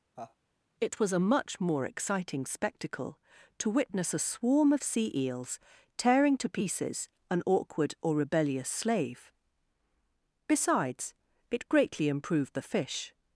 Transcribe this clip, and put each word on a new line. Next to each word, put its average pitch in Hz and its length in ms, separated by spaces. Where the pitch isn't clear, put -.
It - 200
was 196 120
a 180 80
much 208 400
more 151 260
exciting 175 600
spectacle - 720
to - 100
witness 202 460
a 160 60
swarm 285 520
of 294 120
sea - 320
eels 127 440
tearing 269 420
to - 100
pieces - 600
an 180 160
awkward - 560
or 160 120
rebellious 147 540
slave; 160 640
besides, 220 680
it - 180
greatly 254 400
improved 143 440
the 131 100
fish. - 520